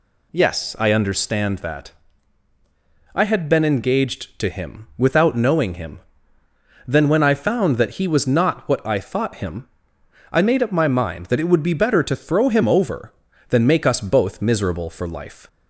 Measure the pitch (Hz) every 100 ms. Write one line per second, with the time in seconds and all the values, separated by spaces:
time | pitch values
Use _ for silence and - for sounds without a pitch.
0 | _ _ _ 160 135 - - - 110 107
1 | 98 92 - 107 101 98 85 73 - _
2 | _ _ _ _ _ _ _ _ _ _
3 | _ 151 196 214 151 160 156 139 127 135
4 | 135 - - _ 98 98 78 104 110 -
5 | 127 156 160 120 123 160 104 85 80 73
6 | _ _ _ _ _ _ _ _ - 143
7 | 147 156 147 139 - 240 185 117 110 -
8 | 190 151 131 147 180 - - - - 104
9 | - 202 226 - 90 90 - _ _ _
10 | _ _ _ 165 208 262 240 175 156 127
11 | 104 82 90 147 170 170 160 156 233 208
12 | - 135 - 170 262 220 110 151 170 78
13 | - _ _ _ _ 123 120 160 139 120
14 | 98 135 95 - 107 110 95 85 82 -
15 | 87 78 73 - - _